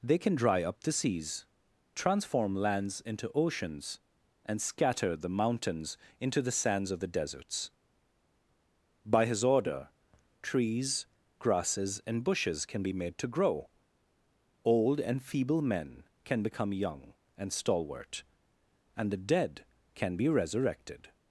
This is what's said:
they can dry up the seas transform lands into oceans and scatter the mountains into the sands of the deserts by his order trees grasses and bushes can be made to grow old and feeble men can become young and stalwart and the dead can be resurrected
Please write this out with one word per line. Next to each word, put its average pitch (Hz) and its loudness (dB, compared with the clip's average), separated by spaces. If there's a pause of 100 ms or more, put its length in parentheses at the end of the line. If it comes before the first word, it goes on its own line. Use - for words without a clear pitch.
they 139 4
can 190 2
dry 113 4
up 87 -4
the 160 0
seas 82 -2 (480)
transform 139 0
lands 101 0
into 110 -6
oceans 101 -2 (460)
and 107 -4
scatter 120 0
the 80 -6
mountains 98 -2 (220)
into 131 0
the 123 -2
sands 98 0
of 90 -2
the 92 -4
deserts 76 -6 (1300)
by 113 6
his 113 0
order 92 2 (500)
trees 123 -2 (340)
grasses 98 0
and 117 -2
bushes - -2
can 101 -6
be 95 -2
made 87 -4
to 127 -4
grow 120 0 (920)
old 117 4
and 127 -2
feeble 147 0
men 78 -2 (220)
can 113 0
become 101 -2
young 82 -4 (200)
and 98 -6
stalwart 76 -2 (720)
and 107 -2
the 101 0
dead 107 0 (300)
can 92 -2
be 117 2
resurrected 104 0 (220)